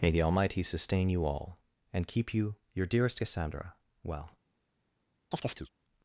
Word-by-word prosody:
May 85 Hz, -, +5 dB
the 85 Hz, 0 st, +3 dB
Almighty 95 Hz, +3 st, +2 dB
sustain 95 Hz, +3 st, +3 dB
you 90 Hz, -3 st, +1 dB
all, 75 Hz, +5 st, -5 dB, 0.4 s
and 90 Hz, -1 st, -2 dB
keep 115 Hz, 0 st, -2 dB
you, 105 Hz, -1 st, -1 dB, 0.2 s
your 95 Hz, -, -1 dB
dearest 120 Hz, +6 st, +2 dB
Cassandra, 90 Hz, -9 st, -1 dB, 0.3 s
well." -, -, -9 dB
90 Hz, 130 wpm, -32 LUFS, 85-105 Hz, 0.4 s, May